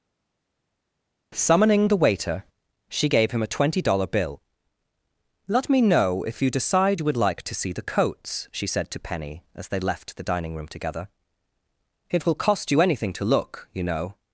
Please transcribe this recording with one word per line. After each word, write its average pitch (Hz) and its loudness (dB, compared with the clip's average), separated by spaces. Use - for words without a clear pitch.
Summoning 208 4
the 202 4
waiter, 101 0
she - -2
gave 113 4
him 117 0
a 107 -2
twenty 156 0
dollar 98 2
bill. 80 -2
"Let 247 0
me 269 4
know 104 4
if - -6
you 131 2
decide 185 0
you 156 -4
would 143 0
like 101 0
to - -8
see - -2
the - -6
coats," - -2
she - -6
said 92 -2
to - -10
Penny 78 -8
as 90 -12
they 98 -4
left 92 -4
the 92 -12
dining 85 -4
room 78 -8
together. 80 -8
"It 175 -2
will 160 2
cost - 0
you 147 4
anything 123 0
to - -6
look, - -2
you 90 -4
know." 87 -4